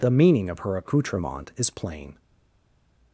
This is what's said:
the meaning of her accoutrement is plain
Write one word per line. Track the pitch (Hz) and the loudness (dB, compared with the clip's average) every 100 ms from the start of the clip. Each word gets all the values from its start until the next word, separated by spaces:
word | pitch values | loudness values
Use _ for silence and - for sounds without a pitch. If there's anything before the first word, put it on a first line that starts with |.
the | 123 | 4
meaning | 127 175 139 92 | 6 6 4 0
of | 85 | -6
her | 101 95 | -4 -6
accoutrement | - 147 - 101 78 67 69 - | 0 0 0 -4 -4 -8 -12 -6
is | 120 | -6
plain | - 98 78 71 - _ _ _ _ _ _ _ _ _ | -6 -10 -10 -14 -20 _ _ _ _ _ _ _ _ _